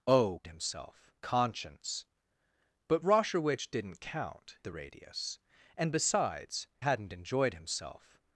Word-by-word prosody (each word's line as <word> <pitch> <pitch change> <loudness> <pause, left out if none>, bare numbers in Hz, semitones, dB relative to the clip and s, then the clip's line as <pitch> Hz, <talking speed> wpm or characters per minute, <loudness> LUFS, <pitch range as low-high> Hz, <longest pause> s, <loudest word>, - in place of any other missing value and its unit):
Oh, 120 -9 +6
himself, 80 -1 -7
conscience! 115 - -1 0.8
But 160 +1 +3
Rosherwich 180 - +4
didn't 95 -6 -5
count - - -8
the - - -9
radius; 70 0 -7 0.4
and 165 -1 +1
besides, 160 0 +2
hadn't 100 -2 0
enjoyed 120 +9 +1
himself. 80 -1 -7
120 Hz, 100 wpm, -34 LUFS, -, 0.8 s, Oh